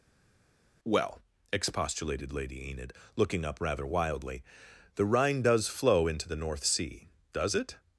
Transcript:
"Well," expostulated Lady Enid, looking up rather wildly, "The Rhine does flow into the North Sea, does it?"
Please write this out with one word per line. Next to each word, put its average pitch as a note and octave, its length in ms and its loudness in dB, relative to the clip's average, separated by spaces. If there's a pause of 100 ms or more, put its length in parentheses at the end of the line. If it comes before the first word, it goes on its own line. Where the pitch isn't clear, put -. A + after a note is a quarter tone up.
(840)
"Well," G#2 360 2 (320)
expostulated D2+ 800 -2
Lady C2+ 380 -8
Enid, C2 220 -10 (240)
looking F#2 280 2
up D2 160 -6
rather D2+ 260 -2
wildly, C#2 560 -2 (540)
"The G2+ 80 2
Rhine B2+ 380 2
does A#2 280 4
flow G2 380 4
into D#2+ 220 -4
the E2 80 -4
North D#2 280 -4
Sea, - 440 -4 (240)
does E2 220 0
it?" B3+ 220 -2 (220)